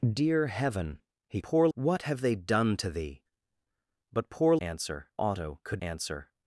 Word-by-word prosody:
"Dear 150 +6 +3
Heaven!" 100 - -2 0.3
he - - -4
poor; 160 +1 +5
"what 165 +8 +1
have 145 -3 -2
they 125 -3 +2
done 105 +3 +2
to 95 - -1
thee?" 75 -5 -7 0.9
But - - -2
poor 160 +1 +5
answer 80 - -6
Otto 85 -9 -2
could 95 - -6
answer. 80 -4 -6
105 Hz, 150 wpm, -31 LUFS, -, 0.9 s, poor